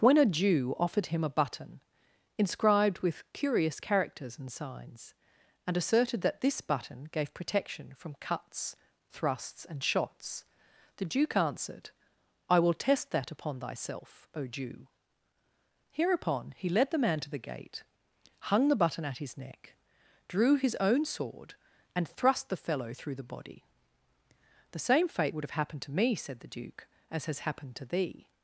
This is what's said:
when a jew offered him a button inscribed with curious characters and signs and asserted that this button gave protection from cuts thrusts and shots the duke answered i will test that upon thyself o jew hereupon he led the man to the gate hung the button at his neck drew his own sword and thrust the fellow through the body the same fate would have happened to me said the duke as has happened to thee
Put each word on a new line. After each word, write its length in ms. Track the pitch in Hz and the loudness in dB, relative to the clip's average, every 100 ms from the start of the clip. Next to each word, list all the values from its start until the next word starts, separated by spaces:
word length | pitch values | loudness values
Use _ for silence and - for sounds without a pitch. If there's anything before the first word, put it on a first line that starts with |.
when 160 | 233 302 | 8 8
a 80 | |
jew 480 | 254 156 196 160 123 - | 6 4 4 4 2 0
offered 260 | 175 - - | 0 0 0
him 160 | 165 | -2
a 60 | 156 | 0
button 540 | 156 139 - - 135 _ _ _ _ _ | 2 0 -2 -14 -16 _ _ _ _ _
inscribed 640 | - 202 - 214 208 208 180 | 0 0 4 6 6 4 2
with 200 | 180 - - | -2 -2 -14
curious 460 | - 285 233 160 - | -4 0 2 2 -2
characters 600 | - 202 - - 127 - | 0 2 2 -6 -12 -10
and 120 | 131 | -12
signs 640 | - 139 123 120 117 - _ _ _ _ _ - | -8 -8 -8 -14 -16 -20 _ _ _ _ _ -2
and 80 | 175 | -2
asserted 460 | - 226 247 214 | 2 4 4 2
that 180 | 165 - | 0 2
this 220 | 269 - | 0 0
button 480 | - 139 - 127 151 | -2 -2 -2 -14 -6
gave 220 | 156 143 | -4 -4
protection 580 | - - 151 - - 131 131 | -4 -2 -2 -2 -14 -14 -12
from 180 | 151 143 | -12 -12
cuts 560 | - 170 _ - - - _ _ _ | -4 -4 _ -10 -10 -12 _ _ _
thrusts 560 | - 151 131 - - - | -2 0 0 -8 -16 -10
and 160 | 151 | -4
shots 640 | - 190 127 _ - - _ _ _ _ _ - | 0 0 -2 _ -12 -12 _ _ _ _ _ -6
the 80 | 175 | -2
duke 300 | 262 302 202 | 0 2 2
answered 540 | 160 101 - - - _ _ _ _ _ - | 0 -2 -10 -10 -16 _ _ _ _ _ 4
i 120 | 180 | 6
will 160 | 170 170 | 6 2
test 340 | - 277 - | 2 2 2
that 220 | 147 127 | -4 -4
upon 260 | 147 156 131 | -8 -8 -6
thyself 720 | 123 120 - 117 - - _ 156 | -8 -8 -8 -10 -12 -20 _ -8
o 100 | 131 | -8
jew 420 | 127 127 - 135 _ _ _ _ _ _ _ _ _ _ | -6 -8 -10 -18 _ _ _ _ _ _ _ _ _ _
hereupon 640 | - 349 370 - 131 127 - | -2 2 2 0 -2 -4 -6
he 140 | 180 | 0
led 220 | 185 269 | 2 2
the 100 | 311 | 2
man 180 | 233 160 | 2 0
to 80 | - | -4
the 100 | 143 | -8
gate 420 | - - - - - _ _ _ _ _ - | -8 -12 -12 -18 -20 _ _ _ _ _ 0
hung 160 | 233 285 | 4 4
the 140 | 247 | 4
button 220 | 165 - | 2 0
at 140 | 151 127 | -6 -6
his 180 | 147 - | -8 -8
neck 380 | 127 - - _ _ _ _ _ - | -12 -14 -20 _ _ _ _ _ -4
drew 300 | 180 247 285 | 2 4 6
his 180 | 262 - | 4 2
own 260 | 196 269 311 | 2 2 0
sword 500 | - 123 65 - - _ _ _ - | -4 -6 -6 -16 -20 _ _ _ -4
and 120 | 170 | -4
thrust 420 | - 254 262 - | 2 2 2 -4
the 140 | 180 | -6
fellow 300 | - 143 117 | -2 -4 -4
through 220 | 131 151 131 | -8 -8 -8
the 160 | 123 | -8
body 340 | 123 - - _ _ _ _ _ _ _ _ _ _ _ | -10 -12 -18 _ _ _ _ _ _ _ _ _ _ _
the 100 | 165 | -6
same 280 | - 277 349 | 4 4 4
fate 260 | - 147 | 2 0
would 140 | 151 | 0
have 160 | 143 156 | -4 -2
happened 220 | 151 151 | -2 -4
to 100 | - | -4
me 240 | 147 240 196 | 0 0 0
said 240 | - 120 | -6 -12
the 80 | 120 | -10
duke 400 | 120 123 - - _ _ | -10 -10 -14 -20 _ _
as 140 | 160 - | -6 -4
has 200 | 147 - | -4 -4
happened 300 | - 135 123 | -6 -10 -12
to 80 | |
thee 440 | 123 185 175 - - _ | -4 -2 -2 -6 -20 _